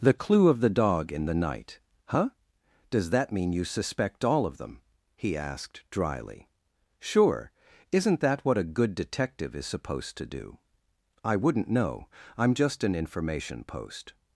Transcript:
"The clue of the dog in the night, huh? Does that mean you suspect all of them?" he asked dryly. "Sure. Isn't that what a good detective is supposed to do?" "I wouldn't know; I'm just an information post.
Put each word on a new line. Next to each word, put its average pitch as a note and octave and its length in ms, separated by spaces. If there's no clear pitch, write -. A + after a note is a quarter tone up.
"The B2+ 120
clue G#3 320
of B2 140
the A#2 100
dog F#2 400
in D2+ 140
the D#2+ 100
night, D2 440
huh? F3+ 220
Does F2+ 220
that B2 200
mean F2+ 220
you F2+ 100
suspect - 640
all B2+ 220
of C#2 100
them?" - 240
he F2+ 220
asked - 540
dryly. C2+ 580
"Sure. A#2+ 520
Isn't F#3 300
that C#3 220
what B2+ 140
a F#2+ 60
good F2+ 320
detective E2 600
is C#2+ 120
supposed - 500
to - 80
do?" A#1 320
"I A2 120
wouldn't A2+ 340
know; E2+ 380
I'm A#2+ 200
just C#3+ 280
an G2 120
information D#2+ 680
post. - 500